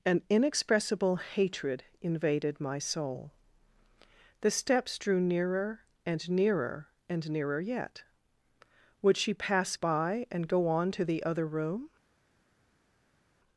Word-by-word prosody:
"An 180 -2 +3
inexpressible 215 -5 +3
hatred 175 -11 -2 0.2
invaded 155 -3 0
my 140 -1 -4
soul. 145 -2 -4 1.1
The 215 -2 +3
steps 250 +3 +2
drew 195 -2 +1
nearer, 185 +5 0 0.2
and 170 0 -3
nearer, 180 -6 +1 0.2
and 165 -2 -3
nearer 145 -2 -1
yet. 235 +9 -5 1.0
Would 195 -1 +6
she 215 - +2
pass 190 -2 +1
by 170 +8 0
and 170 -3 -3
go 180 0 +3
on 165 +3 +2
to 195 -2 -1
the 165 -2 -1
other 165 0 -1
room? 160 - -4
175 Hz, 115 wpm, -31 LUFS, 160-200 Hz, 1.1 s, Would